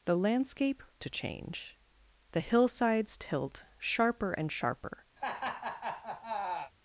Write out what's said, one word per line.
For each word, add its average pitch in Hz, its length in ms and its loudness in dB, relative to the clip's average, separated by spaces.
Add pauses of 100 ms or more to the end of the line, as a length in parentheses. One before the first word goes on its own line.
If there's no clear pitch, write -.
The 175 120 6
landscape 262 640 2 (160)
to - 120 -8
change. - 680 -8 (540)
The 160 100 0
hillsides 226 760 4
tilt - 460 -4 (140)
sharper 226 540 2
and 156 200 -2
sharper. - 540 -4 (1800)